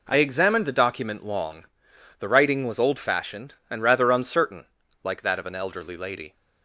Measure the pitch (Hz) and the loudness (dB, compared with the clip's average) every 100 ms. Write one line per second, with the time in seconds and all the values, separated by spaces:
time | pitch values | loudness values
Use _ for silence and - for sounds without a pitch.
0 | - 135 143 127 190 226 156 131 120 - | 0 2 2 2 2 2 0 2 2 0
1 | 113 107 104 101 80 80 _ _ _ _ | -8 -8 -4 -4 -4 -10 _ _ _ _
2 | - _ 98 127 143 139 127 107 127 135 | -20 _ 2 4 4 0 -4 0 0 0
3 | - 90 - 104 131 _ _ 117 117 127 | -2 -4 -4 -14 -16 _ _ 0 4 6
4 | 123 123 123 165 156 90 - _ _ _ | 6 4 2 0 0 -6 -20 _ _ _
5 | 95 95 101 92 90 92 95 90 82 87 | -8 -4 -2 -2 -4 -6 -8 -8 -12 -10
6 | 92 90 78 _ _ _ | -10 -10 -14 _ _ _